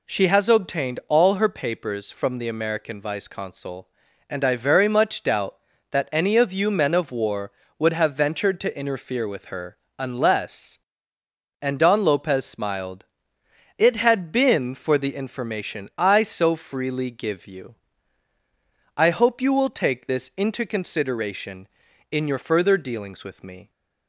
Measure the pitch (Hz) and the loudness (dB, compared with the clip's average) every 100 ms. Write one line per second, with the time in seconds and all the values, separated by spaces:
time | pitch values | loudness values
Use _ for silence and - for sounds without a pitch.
0 | _ - 185 202 196 226 180 170 131 123 | _ 0 4 4 4 2 2 -4 -6 -6
1 | _ 151 185 190 214 - 127 113 110 101 | _ 4 4 4 0 0 -6 -4 -4 -4
2 | - - 135 123 117 110 110 107 - 104 | -6 -4 -4 -2 -6 -4 -4 -6 -8 -10
3 | 104 104 - - 95 - 95 90 - _ | -8 -8 -8 -10 -10 -10 -10 -12 -14 _
4 | _ _ _ 143 131 123 127 165 208 214 | _ _ _ -2 0 0 2 4 4 2
5 | 220 - - 107 98 _ _ _ _ 139 | 0 -2 -2 0 -2 _ _ _ _ -4
6 | - 156 185 220 226 190 202 196 143 170 | 0 -2 2 2 2 0 0 2 2 2
7 | 165 120 110 101 101 _ _ _ 160 160 | -2 -2 -2 -2 -8 _ _ _ 0 2
8 | 160 139 147 160 202 185 190 143 139 131 | 0 2 0 2 -2 -2 -6 -6 -6 -6
9 | - 123 110 98 - 95 87 _ _ - | -6 -4 -4 -8 -10 -10 -10 _ _ -8
10 | 127 123 160 147 90 - - - _ _ | -6 0 2 2 -2 -10 -14 -16 _ _
11 | _ _ _ _ _ _ 143 139 160 214 | _ _ _ _ _ _ -4 4 4 6
12 | 185 143 156 135 - - 104 98 92 95 | 4 2 2 0 0 -4 -4 -4 -6 -12
13 | _ _ _ _ _ _ _ - 226 226 | _ _ _ _ _ _ _ 2 2 4
14 | 233 220 165 185 269 170 123 131 - 147 | 2 2 0 2 4 4 0 -6 0 2
15 | 139 135 131 - 117 110 - 107 98 - | 2 -4 -8 -8 -6 -6 -8 -10 -12 0
16 | 185 208 214 - 165 160 - 131 131 127 | 4 4 4 2 2 2 -4 -4 -4 -2
17 | 127 117 113 95 - 92 95 117 _ _ | -4 -4 -6 -6 -10 -14 -16 -20 _ _
18 | _ _ _ _ _ _ _ _ _ - | _ _ _ _ _ _ _ _ _ 2
19 | 165 165 240 247 262 269 269 269 160 127 | 2 6 2 4 0 2 0 0 0 0
20 | - 127 - - 208 220 226 202 180 160 | -2 -2 -2 -2 -2 -2 -4 -4 -2 -2
21 | 135 117 104 98 - 95 95 _ _ _ | -2 -2 -4 -6 -10 -12 -16 _ _ _
22 | _ 156 151 135 - 165 180 196 131 113 | _ -4 -2 -4 2 2 4 0 0 -6
23 | 101 95 98 - 95 92 98 _ _ _ | -8 -10 -14 -12 -16 -16 -20 _ _ _